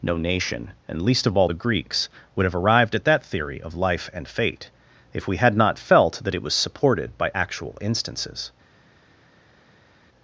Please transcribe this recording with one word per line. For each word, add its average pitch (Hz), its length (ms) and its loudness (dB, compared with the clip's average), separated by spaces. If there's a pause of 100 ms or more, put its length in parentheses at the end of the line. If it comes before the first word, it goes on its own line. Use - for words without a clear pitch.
No 85 160 -2
nation, 82 540 -4 (160)
and 80 140 -6
least 123 260 2
of 95 100 2
all 92 120 4
the 87 80 -2
Greeks, 90 540 -4 (280)
would 98 80 2
have 90 100 0
arrived 107 400 4
at 110 100 -2
that 151 200 2
theory 73 360 -8
of 82 140 -12
life 87 380 -2
and 87 160 -10
fate, - 420 -4 (420)
if - 140 -6
we 95 120 -2
had 120 180 4
not 107 220 4
felt 113 460 4
that 92 100 -2
it 90 80 -4
was 76 120 -4
supported 85 640 0
by 82 160 -2
actual 87 480 -6
instances. - 720 -6 (1700)